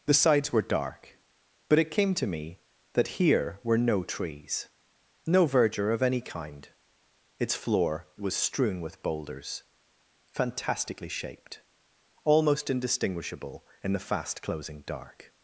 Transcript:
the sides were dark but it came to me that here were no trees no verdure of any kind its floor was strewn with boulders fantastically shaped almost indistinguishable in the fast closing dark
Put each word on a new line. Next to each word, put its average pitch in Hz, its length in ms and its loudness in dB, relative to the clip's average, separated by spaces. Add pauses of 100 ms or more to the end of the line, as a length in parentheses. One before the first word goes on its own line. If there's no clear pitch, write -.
the 147 80 4
sides 147 360 4
were 113 120 4
dark - 560 -4 (500)
but 151 80 8
it 160 140 2
came 196 240 2
to 123 120 0
me 82 340 -6 (320)
that - 260 0
here 95 440 2
were 113 140 4
no 117 260 2
trees - 680 -8 (580)
no 175 180 6
verdure 113 480 2
of 113 80 0
any 127 200 2
kind 76 480 -10 (680)
its 117 160 -2
floor 85 540 0 (100)
was 98 180 -4
strewn 98 460 -2
with 80 220 -10
boulders 73 600 -6 (680)
fantastically - 760 -4
shaped - 520 -10 (640)
almost 151 480 4
indistinguishable 90 920 -4 (180)
in 98 100 0
the 98 60 0
fast - 440 -4
closing 76 420 -6
dark - 600 -10